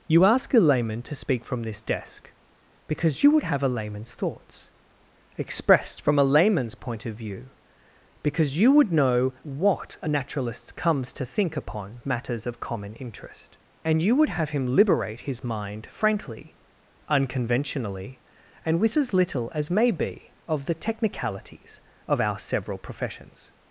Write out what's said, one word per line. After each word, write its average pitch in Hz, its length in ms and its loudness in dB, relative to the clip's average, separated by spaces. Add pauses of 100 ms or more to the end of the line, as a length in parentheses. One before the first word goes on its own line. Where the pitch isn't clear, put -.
You 165 180 6
ask 233 280 2
a 254 60 8
layman 120 440 2
to - 120 -8
speak 131 300 -2
from 120 180 -4
this 110 180 -4
desk - 520 -6 (540)
because 151 360 0
you 285 80 8
would 302 120 2
have 143 200 -2
a 135 60 2
layman's 107 440 -4
thoughts, - 580 -6 (680)
expressed - 640 2
from 151 180 2
a 143 40 6
layman's 143 520 4
point 117 300 -8
of 110 100 -6
view; 110 360 -8 (720)
because 147 340 0
you 233 140 6
would 277 200 6
know 131 420 4 (100)
what 151 580 -2
a - 80 -4
naturalist 131 720 -4
comes 143 360 -2
to 135 120 -4
think 185 320 -2
upon 110 480 -8
matters 123 420 -4
of 120 140 -8
common 104 340 -6
interest. - 640 -12 (240)
And 160 180 2
you 208 140 4
would 294 140 4
have 165 220 -2
him 135 160 -2
liberate 123 540 2
his 127 220 -4
mind 107 440 -6
frankly, - 680 -4 (520)
unconventionally, 123 1120 -2 (420)
and 165 140 2
with 214 180 2
as - 160 0
little 175 400 0
as 151 160 -2
may 220 220 2
be 117 420 -6 (140)
of 143 200 -2
the 170 80 0
technicalities - 1080 -6 (260)
of 135 140 0
our 104 180 0
several 104 400 -4
professions. - 720 -10 (200)